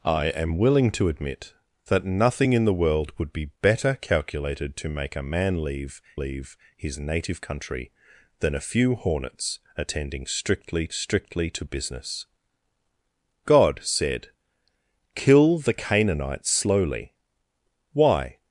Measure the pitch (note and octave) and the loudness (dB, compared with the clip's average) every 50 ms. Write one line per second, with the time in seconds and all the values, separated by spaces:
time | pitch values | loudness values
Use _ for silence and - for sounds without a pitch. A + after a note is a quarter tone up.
0 | _ - D#2+ D#2 D2+ D#2+ - D2+ D#2+ D#2+ D#2+ E2+ G#2+ C3 C#3+ C#3 C3 A2+ - - | _ 0 0 2 0 -2 -2 -2 -2 -2 0 2 2 4 4 4 4 2 2 0
1 | G#2+ F2 D2+ - D2+ C#2 C2 _ - - _ _ _ _ _ _ _ - G2 F#2+ | 0 0 0 -2 -6 -8 -8 _ -14 -20 _ _ _ _ _ _ _ 0 0 0
2 | F2+ F#2+ F#2 F#2+ A2+ B2 - - C3+ B2+ B2+ A#2 A2+ G#2+ F#2+ F2 E2+ D#2 D#2 D#2 | 2 0 0 2 2 2 2 2 2 2 4 4 4 2 2 2 2 2 2 0
3 | D2+ - - - E2+ D2+ _ D#2+ D2+ D2 _ _ - G2 A2 - - C3+ C3+ - | -2 -6 -6 -8 -8 -6 _ -8 -8 -8 _ _ 2 2 2 4 0 -2 -2 -2
4 | - - F#2 D#2 C#2+ - - D2 C#2+ C#2+ C#2 - D2 C#2+ C#2 - - D#2+ D2+ D2 | -2 0 0 0 0 -2 -8 -6 -4 -4 -4 -4 -6 -8 -8 -8 -8 -6 -6 -6
5 | C#2 C#2 - - C2+ C#2 D#2 F2 F#2+ G2 F#2 E2 D#2 C#2+ C#2 C#2 C#2 C2+ - - | -6 -6 -8 -8 -6 -4 -2 -2 0 0 -2 -2 -4 -4 -6 -6 -8 -10 -12 -18
6 | _ _ _ - C#2 C2+ C2+ C2+ C2+ - - _ _ _ _ _ - D#2 C#2 D2 | _ _ _ -8 -6 -6 -6 -8 -10 -12 -18 _ _ _ _ _ -8 -8 -8 -6
7 | C#2+ D2 D#2+ E2+ - - F2 - - - D2+ C#2+ - - C2 B1+ B1+ - _ _ | -6 -2 -2 -2 -2 -4 -8 -8 -8 -10 -8 -8 -8 -8 -8 -8 -10 -12 _ _
8 | _ _ - - _ _ _ _ - D#2 C#2+ C#2+ - - - A2+ B2 B2+ B2 A2 | _ _ -20 -20 _ _ _ _ -2 -2 -2 -2 -6 -2 0 2 2 2 0 0
9 | - F#2 D#2+ C#2 B1+ B1 _ - - - - - _ _ _ - D#2 - - D2+ | -2 -2 -2 -2 -4 -8 _ -10 -8 -8 -8 -10 _ _ _ -8 -8 -6 -6 -6
10 | D2 C#2 C#2 C#2+ C2+ - - - - - G2 - _ - - E2 E2 - - - | -6 -6 -8 -8 -8 -8 -8 -6 0 -2 -2 -2 _ -6 -4 -4 -4 -4 -6 -10
11 | - - - F#2+ - _ - F2 E2+ D#2+ - - D#2 - - C#2 - - B1+ B1 | -4 -2 -2 -2 -2 _ -4 -4 -4 -2 -4 -8 -10 -6 -6 -8 -6 -8 -10 -12
12 | - - - - - _ _ _ _ _ _ _ _ _ _ _ _ _ _ _ | -12 -12 -12 -12 -14 _ _ _ _ _ _ _ _ _ _ _ _ _ _ _
13 | _ _ _ _ _ _ _ _ _ - D3 C#3+ G#2 D2+ C#2+ - - - - - | _ _ _ _ _ _ _ _ _ 6 6 6 6 6 2 -2 -6 -4 -2 -2
14 | E2 C#2+ B1+ A#1+ - - _ _ _ _ _ _ _ _ _ _ _ _ _ _ | -2 -2 -2 -6 -8 -14 _ _ _ _ _ _ _ _ _ _ _ _ _ _
15 | _ _ _ - - C#3 C#3 D3 D3+ D#3+ F3 E3 C#3+ A#2+ A2 - - - G#2 G#2 | _ _ _ 0 6 8 8 8 8 6 2 2 0 -2 -2 -2 -2 2 2 4
16 | A2 G2+ E2 C#2+ C#2 C2+ C#2 - - - - - - G#2 G2 G2+ F#2 D2+ B1 A1 | 4 4 2 0 -2 -6 -6 -6 -4 -2 -2 0 2 2 2 2 2 0 -2 -6
17 | A1 - _ _ _ _ _ _ _ _ _ _ _ _ _ _ _ _ _ C#3 | -8 -14 _ _ _ _ _ _ _ _ _ _ _ _ _ _ _ _ _ 4
18 | D3+ C#3+ G2 C#2+ C2 B1+ - _ _ _ | 4 6 4 2 -2 -6 -12 _ _ _